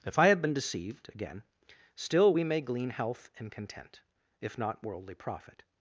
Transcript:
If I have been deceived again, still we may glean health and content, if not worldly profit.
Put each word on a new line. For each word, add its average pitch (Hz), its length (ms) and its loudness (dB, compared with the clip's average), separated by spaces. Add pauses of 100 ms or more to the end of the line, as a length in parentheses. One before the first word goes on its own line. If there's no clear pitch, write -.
If - 120 0
I 160 100 10
have 196 140 6
been 156 120 0
deceived 110 600 -6
again, 95 300 -10 (520)
still 190 380 4
we 165 140 2
may 156 160 0
glean 123 300 -4
health 120 500 -4
and 110 120 -8
content, - 500 -14 (400)
if - 160 -8
not 110 260 -4
worldly 95 320 -10
profit. - 480 -12 (180)